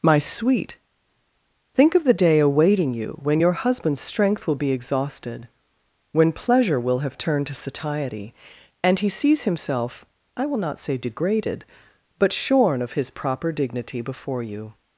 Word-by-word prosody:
My 160 -2 +7
sweet, 235 - 0 1.0
think 290 +4 +6
of 360 -4 +3
the 245 - +7
day 170 -7 +4
awaiting 155 0 +4
you 115 +8 -7
when 150 +2 +1
your 170 +2 +4
husband's 175 - -1
strength 205 -3 0
will 155 - +1
be 140 -1 -2
exhausted, 130 -2 -4 0.6
when 160 +1 +5
pleasure 240 - +2
will 125 +1 0
have 140 -1 -5
turned 145 -3 -1
to 145 - -5
satiety, 135 -6 -6 0.5
and 185 +1 +3
he 205 - +1
sees 290 +10 +2
himself, 140 - -3 0.3
I 255 - -1
will 285 -2 -2
not 160 -9 -4
say 140 -3 -3
degraded, 165 - -3 0.5
but - - +3
shorn 235 - +3
of 120 0 -5
his 135 -3 -3
proper 140 +5 -3
dignity 125 -4 -4
before 130 +1 -6
you. 110 -1 -10
150 Hz, 155 wpm, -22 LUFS, 130-195 Hz, 1.0 s, My